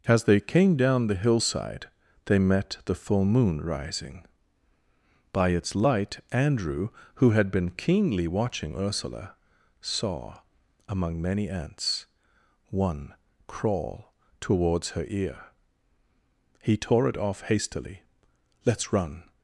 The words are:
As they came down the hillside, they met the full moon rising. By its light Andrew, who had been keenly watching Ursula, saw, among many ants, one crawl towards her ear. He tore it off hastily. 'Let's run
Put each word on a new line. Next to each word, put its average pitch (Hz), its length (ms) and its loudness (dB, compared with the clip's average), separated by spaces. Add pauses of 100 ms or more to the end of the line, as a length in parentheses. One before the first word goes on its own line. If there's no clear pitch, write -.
As 117 160 4
they 101 160 6
came 180 380 4
down 127 300 2
the 98 140 -2
hillside, 98 680 0 (380)
they 101 140 6
met 95 460 2
the 92 100 0
full 98 300 0
moon 101 360 2
rising. 71 640 -8 (1040)
By 92 180 2
its 87 260 -2
light 104 440 0 (120)
Andrew, 110 580 -2 (260)
who 127 160 6
had 104 200 2
been 90 200 0
keenly 160 560 0
watching 85 480 -4
Ursula, 92 600 -6 (440)
saw, 73 600 -8 (500)
among 85 320 -2
many 98 280 -2
ants, - 580 -6 (640)
one 82 420 -2 (320)
crawl - 680 -6 (260)
towards 87 520 0
her 80 160 -6
ear. 95 300 -4 (1200)
He 107 160 2
tore 127 300 2
it - 100 -6
off 101 240 -4
hastily. 98 600 -4 (640)
'Let's - 280 -2
run 82 380 -4 (140)